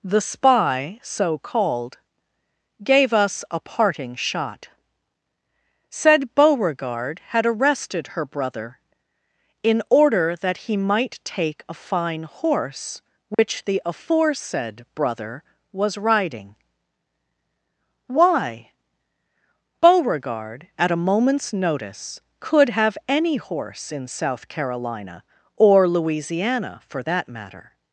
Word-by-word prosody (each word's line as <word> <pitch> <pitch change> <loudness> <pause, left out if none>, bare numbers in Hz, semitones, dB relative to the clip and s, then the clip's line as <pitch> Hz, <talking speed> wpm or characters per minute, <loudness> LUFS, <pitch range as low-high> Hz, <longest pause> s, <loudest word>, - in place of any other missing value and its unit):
The 205 +3 +1
spy, 205 - +2
so 170 -6 -2
called, 140 - -3 0.8
gave 270 +1 +5
us 205 -3 +2
a 165 - -3
parting 160 - -2
shot: - - -5 1.2
said 305 -5 +4
Beauregard 160 - +2
had 230 0 +2
arrested 235 - 0
her 160 -3 -3
brother 130 -4 -7 0.8
in 225 0 +2
order 190 - +4
that 185 +5 -4
he 215 - 0
might 205 +5 -1
take 160 -5 -4
a - - -10
fine 170 -2 -4
horse 300 - -4 0.3
which 220 +1 0
the 195 -1 -1
aforesaid 175 - -2
brother 120 -2 -4 0.3
was 205 +1 -2
riding. 185 - 0 1.5
Why? 340 +7 +2 1.1
Beauregard, 140 - +3
at 175 0 +2
a 170 0 -2
moment's 245 +9 +2
notice, 155 - -4 0.2
could 295 -4 +4
have 220 -3 +1
any 310 +3 +2
horse 175 -7 -8
in 140 -4 -8
South 125 -1 -5
Carolina, 120 - -7 0.3
or 195 -4 +7
Louisiana, 170 - -2
for 135 -3 -8
that 175 +4 -2
matter. 105 -6 -15
180 Hz, 105 wpm, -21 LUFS, 135-230 Hz, 1.5 s, or